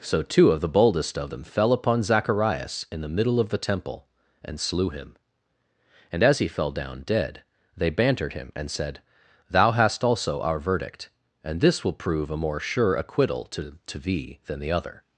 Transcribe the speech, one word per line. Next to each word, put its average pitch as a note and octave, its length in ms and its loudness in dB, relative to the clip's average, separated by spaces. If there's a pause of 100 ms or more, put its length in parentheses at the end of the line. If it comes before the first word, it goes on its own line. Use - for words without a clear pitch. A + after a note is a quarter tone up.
So D#2+ 200 0
two F3 260 6
of D#2 120 2
the D#2 140 -2
boldest G2 400 4
of C#2+ 160 -4
them C2+ 140 -10
fell A2 300 2
upon A#2+ 300 0
Zacharias G#2 880 0
in D#2+ 120 -8
the D#2 80 -6
middle A#2 320 0
of G#2 80 0
the G2+ 80 -2
temple, F2 500 -4 (380)
and D2+ 140 -8
slew F2 320 0
him; C#2 260 -14 (920)
and E2+ 140 0
as C#3 160 6
he G2+ 80 2
fell D#2 240 -2
down C2+ 320 -8
dead, F2+ 400 -2 (340)
they F2 120 2
bantered A2 440 0
him, C2+ 220 -10
and D2 160 -6
said, D2 300 -6 (500)
"Thou G2+ 220 6
hast A2+ 320 2
also A2 340 0
our D#2 220 -2
verdict, E2+ 480 -4 (340)
and D#2+ 160 -4
this E3 240 4
will F#2 100 0
prove D2+ 380 -2
a D#2 60 -4
more D2+ 240 -2
sure G#2+ 340 0
acquittal C2 520 0
to D2 300 -10 (100)
to - 120 -10
thee C#2 460 -4
than C#2+ 160 -8
the D2 100 -4
other." - 320 -4 (140)